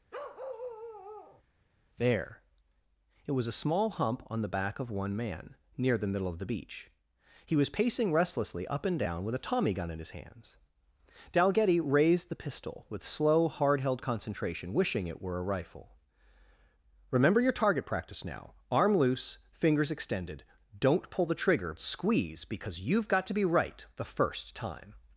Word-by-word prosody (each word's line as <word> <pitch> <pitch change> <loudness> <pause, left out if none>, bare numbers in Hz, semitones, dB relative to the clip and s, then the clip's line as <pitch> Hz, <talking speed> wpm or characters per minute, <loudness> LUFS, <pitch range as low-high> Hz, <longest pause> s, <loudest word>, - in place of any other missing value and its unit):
There! 120 -1 0 0.8
It 145 - -3
was 125 -3 0
a 115 - -4
small 175 - +1
hump 125 - -2
on 115 0 -3
the 105 - -2
back 100 +5 -3
of 125 -3 -5
one 100 -1 -3
man, 115 -3 -7 0.2
near 125 -2 +2
the 105 - -3
middle 100 -1 -2
of 85 -2 -7
the - - -7
beach. - - -7 0.6
He 160 - 0
was 145 -2 +4
pacing 220 -3 +2
restlessly 175 +3 +1
up 140 +6 -3
and 180 -4 +1
down 85 - -3
with 110 +4 -3
a 130 - -3
tommy 250 -1 +1
gun 85 -3 -5
in 80 - -8
his 80 - -10
hands. 115 -2 -16 0.8
Dalgetty 185 0 +5
raised 165 +4 +4
the 165 - -5
pistol 145 - -8
with - - -9
slow 155 +2 +3
hard 145 -1 +2
held 130 -2 -1
concentration, 100 -7 -4
wishing 180 - +1
it 80 - -9
were 90 -1 -5
a 90 - -4
rifle. 95 -3 -7 1.1
Remember 155 - +6
your 260 +1 +4
target - - +2
practice - - -4
now, - - -11 0.2
arm 205 0 +5
loose, 130 -5 +1
fingers 150 -2 +3
extended, 90 - -5 0.3
don't 135 - +3
pull 180 - 0
the 165 - 0
trigger - - +1
squeeze 80 0 0
because 85 +2 -7
you've 205 - +1
got 190 -1 +2
to 215 - -2
be 205 -2 +2
right 170 -1 +1
the - - -6
first - - -2
time! - - -9
135 Hz, 165 wpm, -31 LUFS, -, 1.1 s, Remember